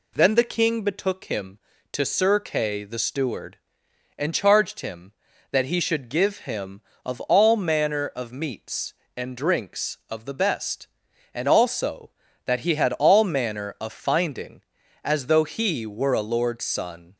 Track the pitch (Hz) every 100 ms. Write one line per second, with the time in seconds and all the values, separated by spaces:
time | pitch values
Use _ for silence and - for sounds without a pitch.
0 | _ 135 180 220 233 - 226 226 196 -
1 | 190 185 - 110 95 98 _ _ _ -
2 | 139 - 185 208 202 139 110 104 104 113
3 | - - 131 101 87 - _ _ _ _
4 | _ - 151 - 202 214 196 - 113 87
5 | 92 _ _ _ _ 135 131 175 - 156
6 | 120 147 202 196 143 110 95 98 _ _
7 | - 120 - 185 220 226 175 156 151 147
8 | 143 - 120 127 156 104 - - - _
9 | _ - 127 120 156 160 95 - - -
10 | _ 113 110 139 196 107 - - - _
11 | _ _ _ 123 127 175 240 - 110 80
12 | - _ _ _ - 123 123 135 131 -
13 | 151 208 214 143 117 104 101 - 110 -
14 | - 156 175 113 82 87 _ _ _ _
15 | 139 151 131 156 156 - 226 139 110 104
16 | 139 120 107 117 120 117 - - 90 85
17 | 85